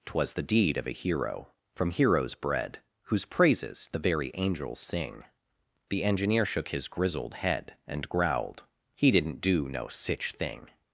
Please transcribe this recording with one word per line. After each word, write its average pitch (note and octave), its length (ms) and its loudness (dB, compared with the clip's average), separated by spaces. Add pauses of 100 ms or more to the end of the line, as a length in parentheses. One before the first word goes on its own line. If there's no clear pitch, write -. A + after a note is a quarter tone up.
'Twas D2+ 280 0
the - 80 -2
deed D#2+ 360 2
of B1 100 -4
a B1+ 40 -4
hero, A#1+ 580 -4 (260)
from F2 160 0
heroes E2 420 4
bred, C2 460 -4 (240)
Whose - 220 0
praises - 680 2
the - 80 -4
very D#2+ 340 0
angels D#2 460 -2
sing!" A#1+ 440 -2 (680)
The F#2 140 0
engineer G#2 420 2
shook - 240 -4
his C#2+ 180 -4
grizzled D#2 460 -2
head, - 400 -4 (120)
And D2 220 -6
growled: C#2 560 -2 (320)
"He C#3 160 4
didn't D#2+ 300 2
do E2 260 2
no B1 200 -6
sich - 440 -2
thing. A1+ 360 -8 (260)